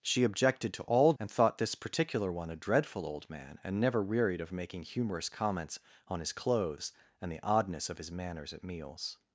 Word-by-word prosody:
She 125 - +3
objected 130 +4 +3
to - - -6
all 135 +7 +7
And 110 -1 -7
thought 115 0 +5
this 115 - 0
particular 115 - -1
one 85 -1 -6
a 80 - -8
dreadful - - +1
old 75 -1 -8
man, 75 -1 -12
and 95 +1 -3
never 120 -2 +3
wearied 100 -4 +1
of 85 +1 -7
making 90 -1 -7
humorous 95 -2 -2
comments 95 -8 -3 0.3
on 95 -2 -3
his 80 - -3
clothes 110 - -1 0.3
and 90 - -6
the 80 - -8
oddness 105 -7 +2
of - - -7
his 80 +2 -10
manners 85 -5 -7
at - - -14
meals. 85 -3 -7
95 Hz, 200 wpm, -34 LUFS, 85-115 Hz, 0.3 s, all